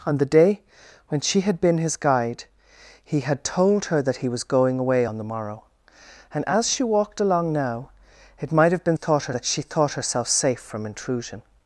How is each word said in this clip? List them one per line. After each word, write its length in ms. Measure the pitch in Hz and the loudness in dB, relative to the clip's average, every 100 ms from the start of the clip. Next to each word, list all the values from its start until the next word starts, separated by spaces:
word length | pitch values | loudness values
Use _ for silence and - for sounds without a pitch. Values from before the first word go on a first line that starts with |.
On 140 | - 147 | -2 0
the 80 | |
day 360 | 139 156 180 208 _ _ - - _ | 4 6 6 2 _ _ -20 -20 _
when 120 | 147 | -4
she 200 | - 196 | 0 0
had 200 | 190 170 | 0 0
been 160 | 180 165 | 2 2
his 180 | 165 | -2
guide 500 | - 147 131 117 120 - _ _ - - - | -2 0 2 0 -6 -16 _ _ -20 -20 -20
he 140 | _ 151 | _ -4
had 240 | 127 135 | -2 -4
told 420 | - - 190 208 | -2 2 2 2
her 160 | - 156 | 0 0
that 160 | 135 123 | 0 -2
he 120 | 127 | -4
was 140 | 120 | -4
going 360 | - 131 127 127 | 0 2 2 2
away 260 | 127 127 | 2 2
on 140 | 117 110 | 0 -4
the 80 | 107 | -6
morrow, 380 | 113 107 107 _ _ _ _ - - _ | -6 -8 -12 _ _ _ _ -20 -20 _
and 80 | 151 - | -6 0
as 220 | 202 233 | 0 0
she 140 | - | -2
walked 360 | 240 208 208 - | 0 0 0 -2
along 320 | 202 175 170 | 0 2 0
now 380 | 151 131 117 131 _ - - - - | -2 -2 -6 -10 _ -20 -20 -20 -12
it 100 | 135 | -2
might 220 | 156 165 | 4 4
have 120 | 175 | 4
been 140 | 175 | 0
thought 380 | 165 - 147 - | 0 0 0 0
that 120 | 123 | -6
she 180 | - - | -4 -6
thought 380 | - 165 143 - | -4 0 0 -2
herself 300 | - 127 117 | -4 -4 -2
safe 320 | - 143 123 | 0 0 -2
from 240 | - 113 107 | -8 -10 -8
intrusion. 560 | 101 - 123 - 104 _ _ | -10 -6 -6 -6 -16 _ _